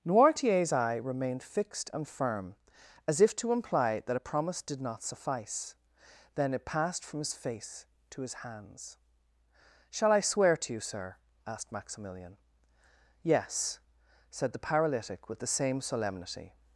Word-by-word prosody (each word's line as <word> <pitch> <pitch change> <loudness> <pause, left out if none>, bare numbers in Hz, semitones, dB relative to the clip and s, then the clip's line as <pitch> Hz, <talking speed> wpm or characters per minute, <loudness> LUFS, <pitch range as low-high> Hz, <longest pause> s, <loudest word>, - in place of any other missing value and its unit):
Noirtier's 215 - +7
eye 115 -3 +3
remained 130 +1 -3
fixed 210 +3 -3
and 150 - -4
firm, 105 -10 -3 0.5
as 155 +4 +2
if 220 +1 +9
to 235 -1 -1
imply 120 - +2
that 125 - 0
a 125 +1 -1
promise 165 +4 -2
did 145 -2 -7
not 115 -4 -6
suffice; - - -4 0.6
then 140 -2 +1
it 130 - -4
passed 165 +1 -1
from 150 - -8
his 145 -1 -1
face 115 -4 -8 0.2
to - - -11
his 130 -1 -7
hands. 105 -5 -13 0.9
"Shall 215 -1 +4
I 205 - +7
swear 185 -3 +6
to 145 -5 -4
you, 110 - -6
sir?" 95 - -7 0.3
asked - - -8
Maximilian. 95 -2 -10 0.9
"Yes," - - +2 0.5
said - - -3
the - - -8
paralytic 130 - 0
with 110 - -7
the 125 - -7
same 135 -1 +2
solemnity. 95 -8 -5
130 Hz, 145 wpm, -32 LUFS, 110-170 Hz, 0.9 s, if